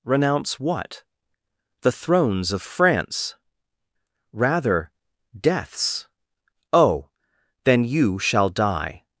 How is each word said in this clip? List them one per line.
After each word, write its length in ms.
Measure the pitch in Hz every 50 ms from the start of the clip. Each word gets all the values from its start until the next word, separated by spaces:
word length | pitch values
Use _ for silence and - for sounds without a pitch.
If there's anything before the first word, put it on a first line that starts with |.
| _
"Renounce 560 | 120 131 139 143 143 143 143 - - - -
what?" 440 | 131 156 180 110 - - - - _ _ _ _ _ _ _ _ _ _ _ _ _ _ _ _
"The 100 | - 127
thrones 600 | - - - - 170 185 156 117 98 92 92 87
of 100 | 98 92
France." 760 | - - - - 180 185 147 92 - _ - - - - - _ _ _ _ _ _ _ _ _ _ _ _ _ _ _ _ _ _ _ -
"Rather 580 | 110 120 131 160 175 131 117 95 85 80 - _ _ _ _ _ _ _ _ - 98
deaths!" 680 | - 156 185 147 - - - - - - - - - _ _ _ _ _ _ _ _ _ _ _ _ _ -
"Oh! 360 | 170 156 113 82 71 - _ _ _ _ _ _ _ _ _ _ _ _
then 200 | 135 127 120 120
you 340 | 117 135 160 139 101 92
shall 320 | 98 - - - 107 101 98
die! 540 | 92 - 107 101 92 78 78 80 - - _ _ _ _